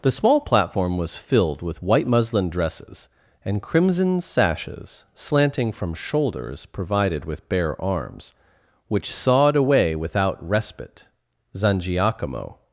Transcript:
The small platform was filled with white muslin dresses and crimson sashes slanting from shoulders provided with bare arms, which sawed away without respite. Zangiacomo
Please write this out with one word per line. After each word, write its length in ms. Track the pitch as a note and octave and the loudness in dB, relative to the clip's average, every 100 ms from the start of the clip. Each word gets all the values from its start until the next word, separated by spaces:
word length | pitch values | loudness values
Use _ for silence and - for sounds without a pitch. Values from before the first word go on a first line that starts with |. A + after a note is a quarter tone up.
The 80 | C#3 | 0
small 300 | - G#3+ C#4+ | 2 2 2
platform 560 | - A2+ E2+ G2+ F2+ F2+ | 4 2 2 0 0 0
was 180 | E2+ | -2
filled 460 | - - B2 E2+ C#2+ | -6 0 2 2 0
with 220 | E2+ D#2+ | -6 -6
white 240 | F2+ B2+ | 2 2
muslin 440 | C3 A#2+ A2+ G#2+ F2+ | 4 2 2 0 0
dresses 600 | E2 E2 - - - - _ _ _ | -2 -2 -4 -16 -18 -20 _ _ _
and 180 | G2 G#2 | -4 -4
crimson 580 | - E3 F#3 F3+ F#3 F3+ | 0 2 2 2 0 0
sashes 840 | - - F#2 D#2 - - - - _ | -2 0 2 0 -8 -12 -14 -18 _
slanting 600 | - - D3 C#3+ - A2+ | -14 -2 2 2 0 -4
from 200 | - F2+ | -2 -6
shoulders 720 | E2 - D3+ C#3 D2 A#1 C#2 | -6 -4 -2 -2 -4 -8 -10
provided 600 | - - F2+ G2+ G2 D#2 | -12 -8 -2 0 0 -2
with 220 | E2 D2 _ | -4 -8 _
bare 300 | F#2+ D#2+ - | 0 0 -2
arms, 500 | F#2+ F2+ A1 G1+ - _ _ _ _ _ _ | -2 -2 -4 -12 -18 _ _ _ _ _ _
which 260 | G2+ - | -4 -4
sawed 440 | - - B2+ D3 D3 | -2 2 4 4 4
away 400 | C3+ C#3 E2+ D#2+ | 4 4 2 0
without 400 | D#2+ G2+ F#2+ - E2+ | -2 0 0 -2 -2
respite. 600 | G#2 - - - - _ _ _ _ _ | -2 -2 -12 -18 -18 _ _ _ _ _
Zangiacomo 1040 | G2 G#2 F#2+ F2 F2+ G#2 - D2 A#1+ G1+ - _ | 0 2 2 0 2 0 0 -6 -6 -10 -14 _